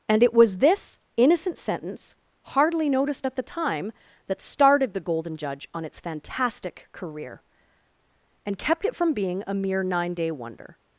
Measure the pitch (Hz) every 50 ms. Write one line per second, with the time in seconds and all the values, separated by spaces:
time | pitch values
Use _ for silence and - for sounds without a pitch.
0 | _ - 214 220 233 240 - 233 233 214 190 180 240 311 392 - - - - _
1 | _ _ _ - 240 294 349 320 - 370 - - - - 175 - - 175 - -
2 | - - - _ _ _ _ _ _ - - 269 294 330 330 320 311 294 269 262
3 | 277 277 277 - - 262 _ - 240 - - 330 330 247 165 147 170 220 - _
4 | _ _ _ _ _ - 190 - - - - - 285 269 285 277 269 214 180 190
5 | 160 185 165 160 160 170 160 151 156 143 143 143 - _ - 165 160 151 - -
6 | - 175 156 151 - - - - 254 233 - - - 175 _ - - _ - -
7 | 190 165 151 151 147 127 104 - _ _ _ _ _ _ _ _ _ _ _ _
8 | _ _ _ _ _ _ _ _ _ 208 202 - - - 330 - - - - -
9 | 349 339 269 208 190 185 175 190 202 190 196 196 196 190 190 190 190 185 180 175
10 | 170 175 175 170 165 165 156 135 120 117 107 - - - - _ _ _ _